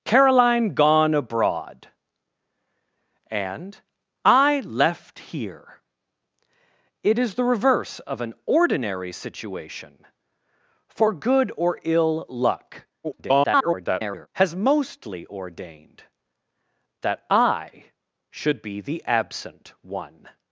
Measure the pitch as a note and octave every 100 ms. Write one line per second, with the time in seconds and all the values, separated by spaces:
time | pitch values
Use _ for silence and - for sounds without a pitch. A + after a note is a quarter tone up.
0 | - A#3+ C4+ C4 A#3+ A#3+ A3 C#3 D3+ D#3
1 | D#3 D3+ B2+ A2+ G#2 E2+ D2+ C2 - _
2 | _ _ _ _ _ _ _ _ _ _
3 | _ _ _ G#2+ F#2+ G2+ F#3 - _ _
4 | _ _ F#3+ B3 C#4+ C#4+ G3 A2+ D3+ F3
5 | - - - D#3 G#2 D#2 - - _ _
6 | _ _ _ _ _ _ _ _ _ _
7 | - A3 A#3+ F3+ B3 A3+ B3+ G3+ G2 -
8 | - A#2+ A#2 - - D4 E4+ F3 A2 F#2+
9 | F2+ F2 A#2 - G#2+ F#2 D#2 - D#2 C#2+
10 | _ _ _ _ _ _ _ _ _ -
11 | A3 E3 A#3 C4+ A3 - F3 - D#3+ E3
12 | D#3+ D#3 - B2 B2 E2 _ - _ _
13 | - - F#2+ C#3 C#3+ C#4 E3 F#2+ F2+ F#2
14 | G#2+ F#2 D2+ - F#3 F3 A3+ D4+ C4 -
15 | A2+ F#2 F2 G2 F#2 F2 F2 D#2 D2+ -
16 | - _ _ _ _ _ _ _ _ _
17 | G#2+ G2+ _ G#3 A#3+ F#2 D#2+ - _ _
18 | _ _ _ - D3+ C3+ G#2+ G2+ G2 D3
19 | - A#2 F#2+ - F2 - - _ F#2 F#2+
20 | D2+ D#2+ - _ _